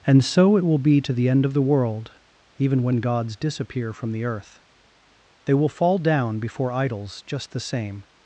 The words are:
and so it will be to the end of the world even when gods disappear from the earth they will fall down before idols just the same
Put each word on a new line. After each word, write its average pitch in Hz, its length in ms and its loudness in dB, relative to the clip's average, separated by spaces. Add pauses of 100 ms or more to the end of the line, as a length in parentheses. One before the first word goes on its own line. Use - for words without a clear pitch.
and 135 180 6
so 196 340 4
it 180 60 2
will 160 160 2
be 143 220 4
to 131 120 -6
the 123 160 0
end 135 160 2
of 139 80 -4
the 143 80 0
world 123 500 0 (460)
even 131 260 0
when 123 140 0
gods 117 380 -2
disappear 123 580 -6
from 113 180 -8
the 110 120 -6
earth 113 360 -8 (880)
they 143 80 2
will 143 160 2
fall 175 280 0
down 139 420 0
before 123 320 -4
idols 117 540 -6
just - 260 -10
the 131 80 -8
same 104 460 -8 (200)